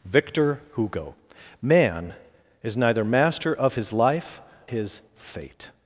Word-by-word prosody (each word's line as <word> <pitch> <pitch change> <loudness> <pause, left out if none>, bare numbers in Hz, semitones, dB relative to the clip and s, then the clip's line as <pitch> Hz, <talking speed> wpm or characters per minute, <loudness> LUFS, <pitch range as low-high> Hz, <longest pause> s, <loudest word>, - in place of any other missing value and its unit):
VICTOR 145 - +2 0.2
HUGO 110 -3 -5 0.5
Man 115 - +3 0.5
is 110 -1 -5
neither 115 -2 +2
master 150 +8 +2
of 135 -2 0
his 110 -5 -5
life 130 +9 +1 0.2
his 110 -3 -7
fate. 110 0 -15
120 Hz, 115 wpm, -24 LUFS, 110-145 Hz, 0.5 s, Man